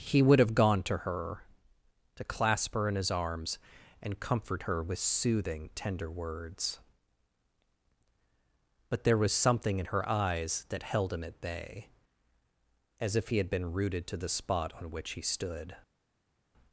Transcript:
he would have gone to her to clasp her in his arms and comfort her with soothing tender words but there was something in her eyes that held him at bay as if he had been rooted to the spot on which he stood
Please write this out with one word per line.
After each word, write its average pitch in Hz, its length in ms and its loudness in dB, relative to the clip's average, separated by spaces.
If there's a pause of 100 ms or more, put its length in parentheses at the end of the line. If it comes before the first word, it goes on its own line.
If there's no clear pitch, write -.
he 143 200 4
would 135 180 10
have 113 160 6
gone 107 280 6
to 98 140 -2
her 87 460 -6 (720)
to - 80 -12
clasp - 500 2
her 107 160 2
in 101 60 2
his 95 160 0
arms 82 480 -2 (420)
and 101 180 -6
comfort - 440 -2
her 82 200 -2
with 87 160 -4
soothing 87 760 0
tender 82 360 -4
words 82 680 -6 (2000)
but - 160 -4
there 117 120 6
was 104 140 4
something 113 480 2
in 90 60 -4
her 98 240 -2
eyes 90 580 -2
that 95 160 -8
held 95 300 0
him 82 100 -4
at - 160 -10
bay 85 500 -10 (1080)
as 107 160 -2
if 110 140 2
he 117 100 2
had 95 140 2
been 90 220 -2
rooted 92 340 0
to 95 100 -6
the 85 140 -4
spot 82 420 -2
on 85 180 -12
which 80 200 -8
he - 100 -8
stood 82 560 -6 (960)